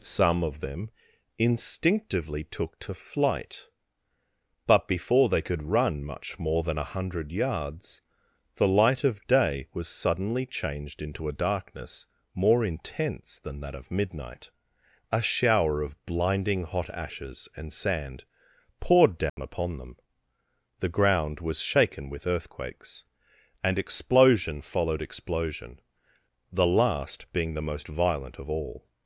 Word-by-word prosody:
Some 85 0 +3
of 75 -1 -4
them 85 +11 -6 0.5
instinctively 115 - +2
took - - -6
to - - -7
flight, - - -2 1.0
but - - +6
before 120 +8 +3
they - - +2
could 80 -4 -4
run 110 - +2
much 70 0 -9
more 80 +1 0
than 80 -2 -2
a 75 - -6
hundred 90 -5 -5
yards 85 - -3 0.5
the - - +4
light 110 +8 +5
of 115 -7 0
day 85 - +3
was 85 -1 -3
suddenly 110 +9 0
changed 75 - -5
into 75 +1 -6
a 75 -2 -5
darkness - - -3 0.3
more 110 +5 +4
intense 85 -6 -4
than 70 - -9
that 70 -1 -8
of 65 - -14
midnight; 80 -10 -4 0.6
a 110 - +2
shower 105 -10 +3
of 75 -1 -9
blinding 95 +2 0
hot 90 +1 -4
ashes 65 -1 -7
and 75 0 -9
sand 75 -10 -1 0.5
poured 175 - +6
down - - -3
upon 85 -2 -4
them; 60 -1 -13 0.8
the 95 - -1
ground 85 -5 +2
was 80 -1 -3
shaken 70 0 +3
with 70 +1 -9
earthquakes, 90 -2 -4 0.6
and 95 0 +2
explosion 105 - +5
followed 80 -2 -1
explosion, 80 -5 -4 0.7
the 90 -1 +3
last 90 - +1
being 80 -2 -1
the 75 - -4
most 75 -1 -5
violent 75 -4 -1
of 70 +3 -10
all. 75 0 -5
85 Hz, 130 wpm, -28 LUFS, 75-100 Hz, 1.0 s, but